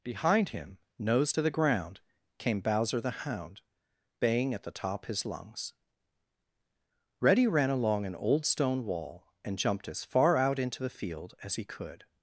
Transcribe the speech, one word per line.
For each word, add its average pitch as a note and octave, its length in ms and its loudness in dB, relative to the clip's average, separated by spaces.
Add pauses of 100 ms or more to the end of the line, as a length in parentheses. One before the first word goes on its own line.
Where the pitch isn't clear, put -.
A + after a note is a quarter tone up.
Behind E3 460 2
him, F#2 300 -10 (180)
nose A#2 340 2
to D#3 120 0
the D#3 80 2
ground, A2+ 500 0 (380)
came G#2+ 220 0
Bowser A2 400 0
the B2 100 -4
Hound, F#2+ 500 -8 (580)
baying A#2+ 360 2
at - 80 -8
the - 80 -8
top - 360 -6
his G#2 180 -6
lungs. G2+ 480 -10 (1500)
Reddy G3 260 6
ran D3 240 4
along G#2+ 340 2
an F#2 100 -4
old C#3+ 320 2
stone C3 380 0
wall E2+ 480 -6 (100)
and G2 160 -4
jumped G2+ 300 -2
as - 160 -10
far D3 320 4
out C3+ 220 2
into B2+ 240 -4
the B2+ 60 -2
field E2+ 540 -8
as - 140 -8
he G#2 80 -6
could. - 400 -10 (180)